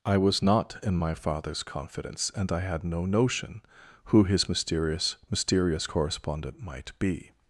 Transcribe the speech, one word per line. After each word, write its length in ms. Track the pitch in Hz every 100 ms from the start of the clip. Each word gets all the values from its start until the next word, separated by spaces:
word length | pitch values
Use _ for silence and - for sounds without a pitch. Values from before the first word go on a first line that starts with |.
I 140 | - 98
was 240 | 95 95
not 420 | 95 98 - -
in 140 | 107 90
my 180 | 82
father's 480 | 80 85 76 76 76
confidence, 680 | - 71 69 - - - -
and 200 | - 92
I 60 | 85
had 260 | 92 82 90
no 180 | 85
notion 560 | 90 107 123 - - - _ - - -
who 180 | - 110
his 260 | 92 95 -
mysterious 680 | 87 - 82 80 80 - - -
mysterious 600 | - - 95 90 78 -
correspondent 760 | 87 76 - - 78 71 -
might 320 | 92 65 - -
be. 320 | 98 82 - _